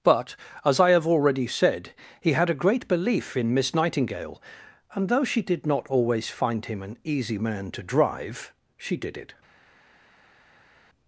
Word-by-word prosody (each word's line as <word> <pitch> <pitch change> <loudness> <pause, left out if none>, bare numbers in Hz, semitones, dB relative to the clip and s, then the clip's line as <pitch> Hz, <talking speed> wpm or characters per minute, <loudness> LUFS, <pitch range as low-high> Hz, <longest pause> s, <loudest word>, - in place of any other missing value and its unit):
But, - - +4 0.3
as 140 -2 +4
I 180 -1 +8
have 175 -2 +5
already 145 -6 +3
said, - - +1 0.3
he 165 - +2
had 170 +4 +3
a 170 - +1
great 195 - +1
belief 180 - 0
in 120 -1 +1
Miss 130 +2 +1
Nightingale, 160 -6 -1 0.5
and 195 -1 -2
though 255 +4 +3
she 230 -3 0
did 180 -4 -2
not 145 -2 0
always 120 -3 +1
find 115 -2 -2
him 110 -4 -7
an 100 +4 -11
easy 130 -8 -3
man 100 -3 -4
to - - -9
drive, - - -1 0.3
she - - -4
did - - -8
it. - - -14
145 Hz, 165 wpm, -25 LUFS, 120-175 Hz, 0.5 s, I